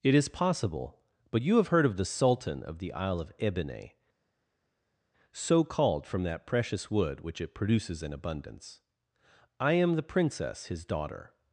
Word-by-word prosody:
It 135 +1 +6
is 145 -1 +6
possible 115 - -2 0.3
but 115 - +1
you 200 - +4
have 220 -6 +5
heard 170 -3 +6
of 115 - +2
the 95 0 -1
sultan 125 - +1
of 80 +1 -11
the 90 -3 -7
isle 95 -2 -2
of 80 - -13
Ebene, 90 - -4 1.4
so 165 -1 +4
called - - +1
from 90 -2 -3
that 80 -2 -5
precious 120 -5 -1
wood 95 -10 0
which 80 0 -9
it - - -7
produces 100 -6 0
in 75 -2 -7
abundance; 75 0 -10 0.8
I 145 +5 +4
am 175 -1 +5
the 160 - 0
princess 170 -4 -1
his 85 -2 -8
daughter. 75 -3 -6
100 Hz, 165 wpm, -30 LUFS, -, 1.4 s, It